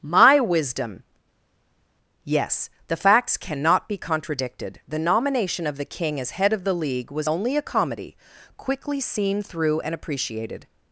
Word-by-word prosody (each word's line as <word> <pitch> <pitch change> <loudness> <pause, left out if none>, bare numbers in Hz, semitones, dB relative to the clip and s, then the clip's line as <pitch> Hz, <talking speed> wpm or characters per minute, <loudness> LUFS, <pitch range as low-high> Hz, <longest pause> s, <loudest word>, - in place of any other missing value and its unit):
"My 185 - +9
wisdom?" 135 - -1 1.2
"Yes, - - 0 0.2
the 165 - -2
facts 205 +7 +5
cannot 155 +7 +1
be 205 -2 -4
contradicted. 135 - -4
The 155 - -5
nomination 195 - +1
of 145 -2 -3
the 145 - -4
king 155 -3 -4
as 130 +8 -6
head 200 +2 +3
of 205 -4 -1
the 190 -1 0
League 135 -7 -3
was 155 +1 -3
only 200 - 0
a 295 - +2
comedy, - - -3 0.4
quickly 275 +1 -3
seen 205 -5 -1
through 160 -5 -1
and 160 - -5
appreciated. 115 -8 -5
165 Hz, 150 wpm, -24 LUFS, 145-205 Hz, 1.2 s, My